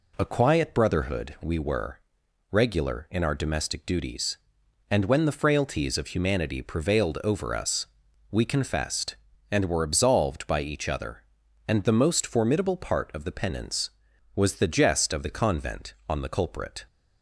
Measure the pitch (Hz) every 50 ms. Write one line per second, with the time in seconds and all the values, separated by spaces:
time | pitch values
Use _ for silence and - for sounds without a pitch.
0 | _ _ _ - 95 - - - 120 135 160 165 156 - - 120 113 101 87 80
1 | 64 67 64 60 57 67 69 - - 80 82 80 73 71 69 58 50 - - _
2 | _ _ _ _ _ _ _ _ _ _ - 104 123 120 95 82 71 67 60 58
3 | - _ - 90 85 78 76 69 78 78 78 78 - - - 80 _ - 90 85
4 | 67 64 58 - - - - _ _ _ _ _ _ _ _ _ _ _ 104 104
5 | 98 92 131 147 165 147 135 - - 151 147 147 139 139 - - 71 - - -
6 | 71 - - 92 90 95 101 92 80 65 65 64 64 - - 85 76 98 104 110
7 | 104 82 71 - - 104 104 92 - 57 57 57 52 - - - - _ _ _
8 | _ _ _ _ _ _ - 107 120 - - 139 123 - - 76 64 - - -
9 | - - - _ _ _ _ _ _ _ 104 104 98 85 85 82 80 76 76 -
10 | 123 127 131 98 76 69 67 - - - 78 76 71 73 73 - - - 71 64
11 | 55 57 57 - _ _ _ _ _ _ _ _ _ - 110 107 95 117 110 113
12 | 131 170 165 - - - - 120 110 113 143 175 190 196 180 180 - - - 71
13 | - - - 78 73 90 - - - 95 78 62 57 - - - - - _ _
14 | _ _ _ _ _ _ _ 101 98 98 - - 104 87 78 - 147 110 71 -
15 | - - 80 73 71 - - - 120 110 87 73 67 64 53 - - - - _
16 | _ - 78 73 65 67 - - 90 - - - - - _ - - _ _ _
17 | _ _ _ _